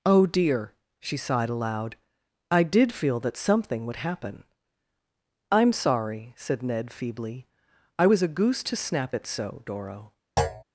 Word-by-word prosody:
"Oh, 190 0 +8
dear," 145 - +1 0.3
she 145 - -5
sighed 125 -4 -1
aloud, 110 -1 -4 0.5
"I 175 0 +6
did 230 +9 +4
feel 135 - -1
that 120 -1 -4
something 200 - +1
would 120 0 -7
happen!" 175 +7 -6 1.1
"I'm 230 +4 +6
sorry," 110 - -1
said 130 -2 -4
Ned 120 -1 -4
feebly. 120 +1 -8 0.5
"I 175 - +7
was 200 -1 +6
a - - +4
goose 210 - +1
to 240 - -2
snap 140 -10 -2
it - - -5
so, - - -6
Doro." 100 +1 -10
130 Hz, 145 wpm, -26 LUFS, 115-180 Hz, 1.1 s, Oh